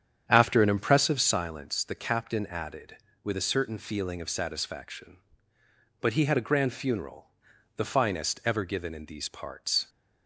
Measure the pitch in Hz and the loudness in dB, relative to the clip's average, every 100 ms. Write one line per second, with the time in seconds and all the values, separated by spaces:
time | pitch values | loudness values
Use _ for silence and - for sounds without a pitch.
0 | _ _ - 113 117 120 104 101 - 139 | _ _ 6 6 8 6 6 4 4 4
1 | - 135 - 95 85 78 69 - - - | 4 0 0 0 -2 -8 -8 -8 -6 -8
2 | - 117 - 113 104 85 78 78 73 - | -2 -2 -2 -4 -4 -6 -8 -10 -16 -20
3 | _ _ 104 95 - 135 131 107 - 104 | _ _ -4 -2 0 -2 -2 -6 -6 -4
4 | 92 87 80 - 82 76 - 76 - - | -4 -4 -6 -4 -4 -6 -8 -10 -12 -16
5 | - 85 _ _ _ _ _ _ _ _ | -16 -20 _ _ _ _ _ _ _ _
6 | 117 113 143 139 110 147 131 - 135 107 | 0 2 2 2 2 2 2 0 0 0
7 | 69 67 _ _ _ _ _ - 107 139 | -2 -14 _ _ _ _ _ -6 0 2
8 | 113 85 78 - 117 110 90 98 85 80 | 2 0 -4 -2 -2 0 -2 -4 -4 -10
9 | 78 76 - - 69 67 - - - _ | -12 -10 -10 -10 -12 -10 -4 -4 -4 _
10 | _ _ | _ _